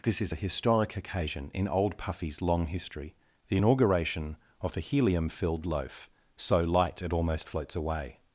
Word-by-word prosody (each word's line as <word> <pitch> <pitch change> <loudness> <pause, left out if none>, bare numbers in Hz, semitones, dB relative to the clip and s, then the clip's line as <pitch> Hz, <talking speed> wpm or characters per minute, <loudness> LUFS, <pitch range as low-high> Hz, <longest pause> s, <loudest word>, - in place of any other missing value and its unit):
This 115 -1 +2
is 95 -7 -1
a 80 - -3
historic 110 +5 +2
occasion 80 -7 -5
in 95 +1 -1
Old 95 -1 +1
Puffy's 80 -2 -6
long 85 -2 +2
history, 85 -3 -8 0.3
the 95 - +2
inauguration 95 - +3 0.2
of - - -3
the - - -4
helium 95 - +2
filled 80 0 -3
loaf 75 -7 -4 0.3
('So 85 - +5
Light 90 +2 +2
It 90 -1 -4
Almost 80 -2 0
Floats - - -5
Away!') 80 -4 -4
85 Hz, 165 wpm, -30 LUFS, 80-95 Hz, 0.3 s, So